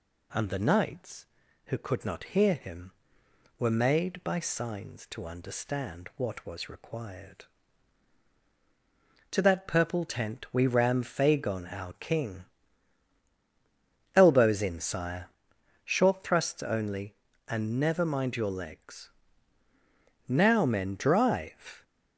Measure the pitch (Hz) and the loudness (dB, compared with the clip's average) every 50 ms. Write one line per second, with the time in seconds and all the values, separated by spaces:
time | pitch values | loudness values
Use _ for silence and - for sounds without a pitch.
0 | _ _ _ _ _ _ - - 107 92 95 95 101 131 185 220 170 - - - | _ _ _ _ _ _ -4 -4 -2 -2 -2 0 2 2 2 2 2 0 -6 -14
1 | - - - - - _ _ _ _ _ _ _ _ - 135 123 - - 127 110 | -18 -18 -20 -20 -20 _ _ _ _ _ _ _ _ -6 -6 -6 -2 -4 -4 -4
2 | - 107 87 - - - - 185 208 208 170 - - 95 85 87 90 92 _ _ | -2 -6 -6 -6 -10 -4 0 2 2 2 2 -2 -6 -12 -12 -12 -14 -16 _ _
3 | _ _ _ _ _ _ _ _ _ _ _ _ 123 117 113 113 120 131 147 160 | _ _ _ _ _ _ _ _ _ _ _ _ -2 0 2 2 2 2 2 2
4 | 175 185 180 180 _ 170 170 175 - - - - 123 117 107 98 101 101 98 101 | 0 -4 -8 -8 _ -4 -4 -4 -4 -6 -6 -6 -6 -6 -6 -8 -10 -12 -14 -18
5 | - _ - 113 90 82 85 87 87 - - - - - 143 143 135 104 82 87 | -16 _ -10 -10 -8 -8 -10 -10 -10 -10 -10 -10 -8 -6 -6 -6 -4 -6 -10 -12
6 | 90 - _ - 127 113 101 - - - 85 85 - - - - - - - 117 | -14 -16 _ -6 -6 -6 -6 -8 -12 -12 -10 -10 -10 -12 -12 -16 -14 -12 -10 -10
7 | 117 107 92 90 92 87 90 - - _ _ _ _ _ _ _ _ _ _ _ | -10 -10 -12 -14 -16 -18 -20 -20 -20 _ _ _ _ _ _ _ _ _ _ _
8 | _ _ _ _ _ _ _ _ _ _ _ _ _ _ _ _ _ _ _ _ | _ _ _ _ _ _ _ _ _ _ _ _ _ _ _ _ _ _ _ _
9 | _ _ _ _ _ _ - - 180 196 185 180 - - - 165 165 160 - 175 | _ _ _ _ _ _ -2 4 4 4 4 4 -2 0 2 2 2 2 0 -4
10 | 165 - - - 113 107 113 - - - - 127 127 131 120 120 120 123 127 127 | -4 -4 -4 -4 -4 -4 -6 -10 -12 -2 0 2 2 4 4 4 4 4 2 0
11 | 120 - - - 139 147 151 139 120 107 95 92 90 87 92 98 92 90 87 _ | -2 -4 -2 2 4 4 4 2 0 -4 -4 -4 -6 -8 -8 -8 -8 -10 -10 _
12 | - - 160 160 139 107 90 87 90 _ _ _ _ _ _ _ _ _ _ _ | -4 -4 -2 -2 -2 -6 -8 -12 -16 _ _ _ _ _ _ _ _ _ _ _
13 | _ _ _ _ _ _ _ _ _ _ _ _ _ _ _ _ _ _ _ _ | _ _ _ _ _ _ _ _ _ _ _ _ _ _ _ _ _ _ _ _
14 | _ _ _ 190 190 170 135 127 117 110 107 98 104 92 85 82 - - - 95 | _ _ _ 10 10 10 10 8 6 6 4 2 -2 -4 -4 -6 -8 -6 -6 -4
15 | 87 87 87 90 90 - _ _ _ _ _ _ _ _ _ _ _ - - - | -6 -6 -6 -8 -10 -14 _ _ _ _ _ _ _ _ _ _ _ -6 0 4
16 | - 190 190 190 - - - - 262 - - - - - 110 113 107 104 98 98 | 4 4 4 2 -2 0 0 0 0 -2 -8 -8 -4 -2 -2 -2 -2 -2 -4 -6
17 | 101 101 _ _ _ _ _ _ _ - 117 110 110 110 117 127 143 160 160 170 | -6 -8 _ _ _ _ _ _ _ -6 -4 -2 -2 -2 0 0 0 0 0 0
18 | 175 160 147 135 135 127 117 120 110 101 95 92 90 78 78 _ _ - - - | -2 -2 0 -2 -2 -2 -2 -2 -2 -2 -2 -4 -6 -8 -10 _ _ -20 -18 -18
19 | - - _ _ _ _ _ _ _ _ _ _ _ _ _ _ _ _ _ _ | -18 -20 _ _ _ _ _ _ _ _ _ _ _ _ _ _ _ _ _ _
20 | _ _ _ _ _ - 123 147 190 214 233 220 175 131 110 98 95 95 98 95 | _ _ _ _ _ -2 2 4 4 4 4 4 2 2 2 0 0 -2 -4 0
21 | - 131 165 202 254 247 135 90 78 - - _ - - - - _ _ _ _ | 2 2 4 4 4 2 0 -2 -4 -10 -14 _ -20 -20 -20 -20 _ _ _ _
22 | _ _ _ | _ _ _